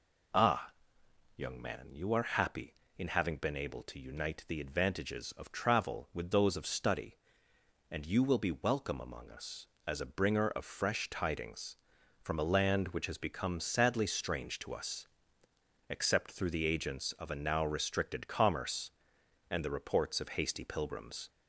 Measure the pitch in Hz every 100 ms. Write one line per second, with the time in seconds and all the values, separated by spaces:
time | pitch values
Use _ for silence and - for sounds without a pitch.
0 | _ _ _ - 107 71 - _ _ _
1 | - _ _ - 65 62 60 58 65 67
2 | 95 113 - - 90 - - _ _ -
3 | 90 87 82 73 78 71 71 62 - 71
4 | 65 73 76 78 - 80 69 73 95 92
5 | 71 62 - - 82 - - 117 101 78
6 | - 85 87 104 101 92 - - - 87
7 | 52 _ _ _ _ _ _ _ _ 78
8 | 76 110 135 123 98 76 101 135 - 67
9 | 62 60 57 55 - - - _ - 73
10 | 69 - 98 107 107 - - - 98 110
11 | - - 85 73 57 55 - - _ _
12 | _ _ - 80 78 95 98 98 90 87
13 | - 85 80 - 92 87 - - 123 120
14 | 104 - - 76 62 - - 58 - -
15 | - _ _ _ _ _ _ _ _ -
16 | - 92 - - 92 80 80 80 - 67
17 | - - 80 71 73 80 78 76 - -
18 | 80 73 - - 107 73 60 - - _
19 | _ _ _ _ _ 87 73 71 - 90
20 | 76 - - - 76 - - 78 76 53
21 | 57 - - _